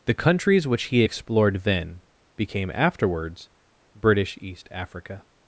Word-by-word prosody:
The 120 - +2
countries 180 - +3
which 120 -2 -1
he 120 -3 +3
explored 110 -3 +1
then, 90 -2 -2 0.3
became 100 -3 -5
afterwards 90 - -2 0.5
British 105 -3 +1
East 95 -2 -15
Africa. - - -12
105 Hz, 120 wpm, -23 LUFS, 95-120 Hz, 0.5 s, countries